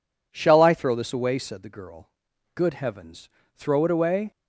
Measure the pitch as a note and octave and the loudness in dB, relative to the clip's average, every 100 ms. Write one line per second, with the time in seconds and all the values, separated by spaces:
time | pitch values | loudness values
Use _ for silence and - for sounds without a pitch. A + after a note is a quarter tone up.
0 | _ _ _ - E3 D#3 E3 E3 C#3 A#2 | _ _ _ -2 4 6 6 4 -2 -4
1 | A2+ B2+ B2 C3 - G2 G#2 G#2 F2+ E2 | -4 -4 -2 -4 -8 -14 -14 -16 -18 -20
2 | - _ _ _ _ - F3 - C3 G2+ | -20 _ _ _ _ -4 -4 -2 -8 -8
3 | E2 E2 - _ _ _ - C#3+ E3+ E3 | -20 -20 -20 _ _ _ -2 0 2 0
4 | E3 F#3+ G#3+ _ | 0 -2 -6 _